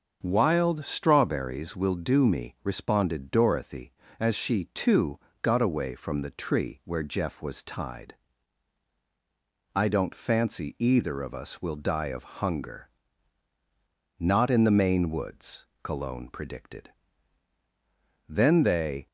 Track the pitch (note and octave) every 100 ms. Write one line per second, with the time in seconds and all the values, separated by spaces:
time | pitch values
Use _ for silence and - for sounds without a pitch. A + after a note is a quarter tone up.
0 | _ _ F#2 G2 C#3 E3+ E3+ D#3 C#3+ -
1 | E3 D3 G2 D2 C2 C2 E2 - F#2+ F2+
2 | E2+ C#3 B2+ D2 A#1 _ G2+ - - G#2
3 | F#2 D#2 C2+ A2+ A#2 D2 - C2+ B1 _
4 | - - A2+ A2 - A2 E2+ - - F#3+
5 | D#2+ C#2+ _ _ A#2 B2 A2 D2+ C2+ B1+
6 | - D2 C#2 - - C3 B1+ A1 - E2
7 | D2+ G2+ D#2 - D2+ C2 - - C#2 A#1+
8 | A1 - _ _ _ _ _ _ _ _
9 | _ _ _ _ _ _ _ G2 G#2+ G2
10 | F2+ - - A2+ A#2 - D2 - A#2+ B2+
11 | E2 C#2 C2+ B1+ C#2 - E2+ D2+ E2 D#2
12 | D2+ B1+ - - G2 D#2+ A#1+ A1 - _
13 | _ _ _ _ _ _ _ _ _ _
14 | _ _ E2+ G2+ B2 A#2+ A2 G2+ F#2+ F#2
15 | F2 D#2 G#1+ - - - _ _ - C#2+
16 | C#2 B1 B1 - C#2 B1+ _ G#1 - _
17 | _ _ _ _ _ _ _ _ _ _
18 | _ _ _ D#2+ B2+ E3+ A2+ F2 D#2 C#2
19 | -